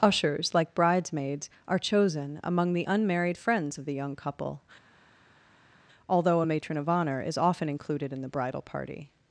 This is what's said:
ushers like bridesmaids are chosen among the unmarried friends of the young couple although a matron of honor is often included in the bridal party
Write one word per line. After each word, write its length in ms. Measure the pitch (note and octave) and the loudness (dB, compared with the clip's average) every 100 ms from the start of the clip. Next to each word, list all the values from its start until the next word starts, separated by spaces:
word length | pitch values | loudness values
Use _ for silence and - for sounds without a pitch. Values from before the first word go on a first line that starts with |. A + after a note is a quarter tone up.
ushers 540 | G#3 F#3+ D#3 D3 F3 | 6 6 2 0 0
like 180 | E3+ D#3+ | 2 0
bridesmaids 720 | - E3+ F3+ E3+ D#3 C#3 C#3+ - - - | 2 4 4 0 -4 -4 -6 -10 -18 -4
are 100 | F3+ | -2
chosen 640 | - G#3 G3 D#3 C#3+ D3 | 2 2 2 0 -6 -8
among 300 | - F3 F3 | -2 0 2
the 140 | F3 | 0
unmarried 520 | - G3+ G#3+ F3 F3 F3 | 0 0 2 2 0 -2
friends 420 | - A3+ D3 C#3+ | 0 0 -2 -6
of 80 | C#3 | -6
the 80 | |
young 200 | C#3 C#3 | -6 -6
couple 480 | C#3 C#3+ - C#3 C#3+ _ - _ _ _ _ _ _ _ _ _ _ _ _ - | -6 -8 -6 -8 -8 _ -20 _ _ _ _ _ _ _ _ _ _ _ _ 0
although 360 | F3+ F3 E3+ | 2 4 4
a 40 | |
matron 320 | E3 D#3 - D#3 | 2 0 -2 -4
of 120 | D3 | 0
honor 320 | F3 D#3+ C3 | 0 0 -2
is 160 | C#3 D3+ | -4 2
often 320 | E3+ F3 D#3 | 2 2 -4
included 440 | C#3+ - D3 C#3 | -4 -4 -4 -4
in 100 | C3+ | -6
the 60 | B2+ | -6
bridal 320 | D3 B2+ C3+ | -4 -4 -6
party 480 | - C#3+ C3+ C3 C#3+ _ _ | -8 -10 -8 -12 -16 _ _